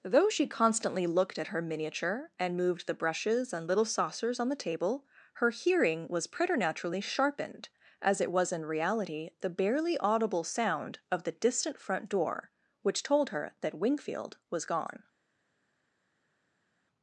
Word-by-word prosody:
Though 415 Hz, -, +6 dB
she 320 Hz, -9 st, +2 dB
constantly 225 Hz, -6 st, +2 dB
looked 185 Hz, +3 st, +2 dB
at 155 Hz, -, -3 dB
her 165 Hz, -, -2 dB
miniature, 165 Hz, -, -3 dB
and 180 Hz, -1 st, -1 dB
moved 180 Hz, -1 st, 0 dB
the 170 Hz, -, -1 dB
brushes 215 Hz, +11 st, 0 dB
and 165 Hz, -1 st, -5 dB
little 190 Hz, +5 st, +4 dB
saucers 230 Hz, +2 st, -1 dB
on 240 Hz, -, +1 dB
the 285 Hz, -, 0 dB
table, 180 Hz, -, -2 dB, 0.3 s
her 235 Hz, -1 st, +3 dB
hearing 235 Hz, -, +2 dB
was 170 Hz, -2 st, -1 dB
preternaturally 190 Hz, -, 0 dB
sharpened, 275 Hz, +6 st, -1 dB, 0.3 s
as 195 Hz, 0 st, +3 dB
it -, -, 0 dB
was 180 Hz, -1 st, +3 dB
in 170 Hz, -3 st, -3 dB
reality 160 Hz, 0 st, -1 dB
the 190 Hz, -, -2 dB
barely 275 Hz, -, +1 dB
audible 215 Hz, -6 st, +2 dB
sound 215 Hz, +4 st, -1 dB
of 180 Hz, -1 st, 0 dB
the 165 Hz, -, -2 dB
distant 245 Hz, -, +1 dB
front -, -, -4 dB
door -, -, -1 dB, 0.3 s
which 200 Hz, -, +1 dB
told 285 Hz, +1 st, +3 dB
her 150 Hz, -, -5 dB
that -, -, -4 dB
Wingfield 275 Hz, +8 st, -2 dB
was -, -, -3 dB
gone. -, -, -3 dB
195 Hz, 150 wpm, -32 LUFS, 170-245 Hz, 0.3 s, Though